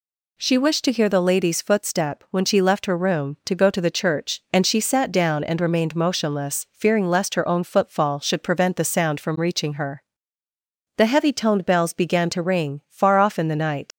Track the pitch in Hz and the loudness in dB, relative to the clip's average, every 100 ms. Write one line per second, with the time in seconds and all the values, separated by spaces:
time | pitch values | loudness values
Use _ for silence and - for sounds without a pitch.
0 | _ _ _ _ - 254 285 302 - 226 | _ _ _ _ 0 2 2 0 -2 0
1 | 208 190 180 190 185 165 - 208 - - | 2 2 2 2 0 -2 0 0 0 -2
2 | 151 - _ 185 190 202 185 202 - 170 | -2 -6 _ -2 2 2 4 0 -2 -2
3 | 190 165 139 147 - 180 196 196 170 - | 0 0 -2 -8 -6 2 2 2 -2 0
4 | 185 147 - - _ 185 185 220 - 262 | -2 -2 -6 -12 _ 0 2 0 0 0
5 | 262 185 170 151 - 165 170 170 160 160 | 0 0 0 0 -2 -2 0 0 -2 -2
6 | 170 180 156 147 143 - - _ 214 220 | -2 -2 -4 -4 -6 -8 -10 _ 0 2
7 | 180 175 202 - - 175 180 - - - | 2 0 0 -2 0 -2 0 0 0 -2
8 | 151 143 - 170 - 175 185 175 165 - | -2 -2 -4 -4 -2 0 0 0 -2 0
9 | 160 147 - 160 175 - 151 147 139 135 | -2 -2 -4 -2 -2 -2 -6 -4 -6 -8
10 | _ _ _ _ _ _ _ _ _ - | _ _ _ _ _ _ _ _ _ 0
11 | 226 294 311 - 226 208 175 175 170 - | 2 4 2 0 0 0 2 2 0 -2
12 | 170 175 170 180 170 180 147 143 _ - | 0 0 0 -2 -2 0 -2 -8 _ 0
13 | 196 196 208 - 160 151 156 143 - | 2 4 2 2 -2 0 -2 -4 -8